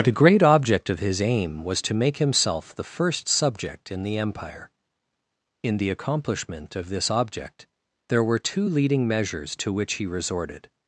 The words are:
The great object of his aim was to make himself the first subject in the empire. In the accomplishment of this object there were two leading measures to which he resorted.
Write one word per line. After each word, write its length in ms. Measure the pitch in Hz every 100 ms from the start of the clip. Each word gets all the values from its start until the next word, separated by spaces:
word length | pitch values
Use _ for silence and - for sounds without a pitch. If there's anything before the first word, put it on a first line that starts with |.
The 80 | 120
great 300 | 110 151 202
object 480 | 156 156 113 98 -
of 80 | 92
his 240 | 98 92
aim 420 | 104 120 87 78
was 160 | 85 92
to 100 | -
make 240 | 110 131 143
himself 560 | 143 127 107 80 -
the 100 | -
first 440 | - - 175 - -
subject 640 | - 147 107 - - -
in 100 | 95
the 160 | 101 107
empire. 540 | 107 - 80 - - _ _ _ _ _ _ _ _ _
In 160 | 123 104
the 140 | 98
accomplishment 840 | 92 - 151 143 98 - 82 76
of 140 | 95 90
this 220 | 95 -
object 560 | 110 120 - 67 _ - _ _ _ _
there 140 | 120
were 160 | 113 117
two 260 | - 190
leading 460 | 202 151 139 139 117
measures 480 | 110 101 82 73 -
to 160 | -
which 220 | 98 101
he 120 | - 98
resorted. 640 | 90 85 90 80 73 - _